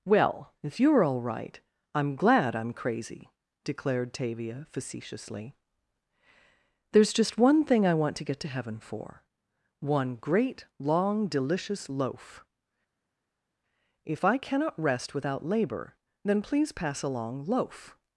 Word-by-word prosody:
"Well, 195 -7 +3
if 145 +4 -8
you're 275 -3 +7
all 130 -6 0
right, 120 -2 -7 0.3
I'm 145 -1 0
glad 210 - +5
I'm 115 +1 -4
crazy," 115 -2 -6 0.3
declared 125 -3 -3
Tavia 115 +2 -6
facetiously. 110 - -10 1.4
"There's 215 -1 +7
just 225 -1 +2
one 280 +7 +7
thing 250 -8 +4
I 175 - +5
want 155 -2 +1
to - - -7
get 145 -2 -5
to - - -6
heaven 125 -6 -7
for - - -13 0.6
one 140 -4 -1
great, 200 - 0
long, 190 +9 +1
delicious 180 +7 -2
loaf! 135 -3 -6 1.6
If 155 +2 -6
I 205 +8 +5
cannot 275 - -2
rest 130 -6 -1
without 140 -1 -4
labor, 210 +4 -2 0.3
then 205 +1 +2
please 295 +7 0
pass 145 -6 -5
along 130 0 -5
'loaf.'" 250 +7 -3
150 Hz, 130 wpm, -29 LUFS, 130-210 Hz, 1.6 s, you're